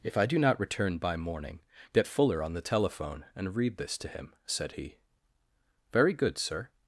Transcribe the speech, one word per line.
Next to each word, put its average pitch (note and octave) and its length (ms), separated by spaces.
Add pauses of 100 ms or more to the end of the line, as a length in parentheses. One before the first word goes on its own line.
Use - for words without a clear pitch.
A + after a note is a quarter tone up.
"If - 140
I G2+ 80
do D3+ 140
not C#3 200
return F#2+ 380
by F2 180
morning, E2 440 (340)
get A2 140
Fuller G#2+ 340
on D#2+ 120
the E2+ 80
telephone E2 640 (100)
and F#2+ 200
read A#2 220
this - 220
to - 80
him," - 260 (120)
said - 280
he. D2+ 240 (920)
"Very D3+ 220
good, A#2+ 240
sir." E2+ 320 (180)